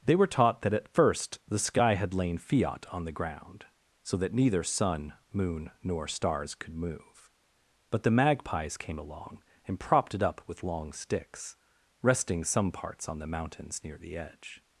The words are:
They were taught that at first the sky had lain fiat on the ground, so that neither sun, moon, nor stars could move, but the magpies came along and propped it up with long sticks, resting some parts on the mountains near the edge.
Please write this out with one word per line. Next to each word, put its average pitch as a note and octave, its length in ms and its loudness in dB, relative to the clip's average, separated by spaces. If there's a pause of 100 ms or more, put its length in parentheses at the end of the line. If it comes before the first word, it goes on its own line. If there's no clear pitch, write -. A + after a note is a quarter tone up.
They D3+ 120 6
were F#3+ 120 6
taught A#2 360 4
that G#2 100 2
at - 200 -4
first - 540 4
the G#2 120 0
sky A#2 360 4
had F2+ 180 -2
lain F2 260 0
fiat - 500 0
on E2+ 160 -6
the D#2+ 60 -6
ground, D#2+ 540 -8 (360)
so - 160 -4
that F2+ 160 0
neither A2 300 4
sun, D#2+ 500 -2 (180)
moon, F2 400 -2 (120)
nor E2 240 -2
stars D2 480 -2
could - 180 -12
move, E2 560 -8 (640)
but A2 100 0
the A#2+ 100 4
magpies A#2 680 2
came - 200 -8
along D2+ 460 -12 (240)
and F#2+ 120 -6
propped - 360 2
it G2+ 80 0
up E2+ 240 -2
with - 160 -10
long D#2+ 280 -4
sticks, - 640 -8 (460)
resting G2+ 420 2
some G2 280 2
parts - 360 -10
on D#2 120 -8
the D2+ 80 -8
mountains D#2 560 -8
near D#2 160 -12
the E2 180 -10
edge. - 460 -14 (160)